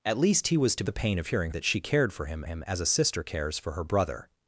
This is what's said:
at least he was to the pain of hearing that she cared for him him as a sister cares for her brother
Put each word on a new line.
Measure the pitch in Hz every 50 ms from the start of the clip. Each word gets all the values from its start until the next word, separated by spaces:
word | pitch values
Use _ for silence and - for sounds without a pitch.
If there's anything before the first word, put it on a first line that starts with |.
| _
at | 110 113
least | 117 160 202 208 - -
he | - 170
was | 156 135 117 -
to | - 101
the | 101 -
pain | - - 107 98
of | 87 82
hearing | - - 104 85 82
that | 80 85
she | - - - -
cared | - - - 147 139 104
for | - - 76
him | 76 80 78 76
him | 78 82 80 -
as | - 95 90
a | 85
sister | - - - 156 - - 87 76
cares | - - 80 73 76 78
for | - - 82
her | 71 85 80
brother | 78 101 101 92 76 62 58 - _ _ _ _